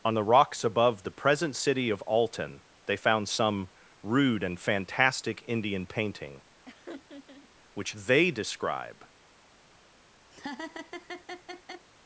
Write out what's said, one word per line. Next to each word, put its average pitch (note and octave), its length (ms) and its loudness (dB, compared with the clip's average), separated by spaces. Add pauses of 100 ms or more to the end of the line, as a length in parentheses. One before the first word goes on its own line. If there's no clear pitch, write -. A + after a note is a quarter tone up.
On A2+ 120 2
the G#2+ 80 2
rocks B2 400 6
above A#2 400 2
the - 80 -6
present D3 440 0
city C3 340 0
of G2 140 0
Alton F#2+ 580 0 (260)
they G2+ 100 0
found A2 340 2
some G#2 400 0 (340)
rude A#2 400 2
and F2+ 180 -6
fantastic A2+ 880 0
Indian G2+ 380 -4
painting, D#2+ 560 -6 (1300)
which G2 180 -8
they B2+ 380 2
describe. D#2 720 -6 (3000)